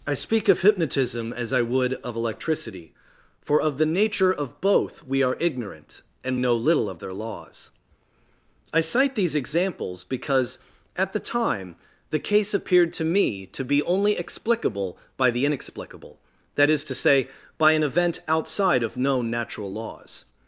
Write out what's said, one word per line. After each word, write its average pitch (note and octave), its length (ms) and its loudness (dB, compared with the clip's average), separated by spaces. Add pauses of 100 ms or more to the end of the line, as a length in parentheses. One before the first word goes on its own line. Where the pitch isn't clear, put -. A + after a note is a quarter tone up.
I D3 80 0
speak G#3+ 340 2
of F3+ 120 4
hypnotism C3+ 680 2
as A#2+ 220 -4
I B2+ 80 2
would B2+ 340 0
of A#2+ 200 -8
electricity, A2+ 760 -4 (480)
for D3 220 2
of D3 160 -2
the D#3 80 2
nature F#3 460 2
of C#3+ 280 -6
both F3 440 0
we C3+ 180 0
are C3 180 0
ignorant B2 640 -6 (220)
and C3 160 -2
know B2+ 160 2
little A#2+ 340 2
of F2+ 120 -8
their G2 120 -8
laws. G2 580 -10 (1000)
I D#3+ 100 2
cite C4+ 340 0
these F3 180 0
examples C3+ 680 -2
because, C3 540 0 (380)
at F#3+ 160 -2
the G#3+ 60 -4
time, B2+ 560 -2 (360)
the D3+ 100 0
case G#3 340 2
appeared F3+ 400 2
to E3 100 -2
me D#3+ 420 0
to - 180 -6
be C#3+ 180 0
only G3 340 0
explicable A#2+ 800 -2 (200)
by B2+ 160 2
the B2 120 0
inexplicable, F#2 760 -6 (360)
that C#3+ 160 2
is D3+ 140 2
to C3+ 100 -2
say, C#3 320 4 (320)
by D#3 140 4
an D#3 100 2
event E3 460 0
outside D#3+ 560 2
of G#2+ 120 -6
known B2+ 320 0
natural A2+ 440 -6
laws. G2 560 -8 (200)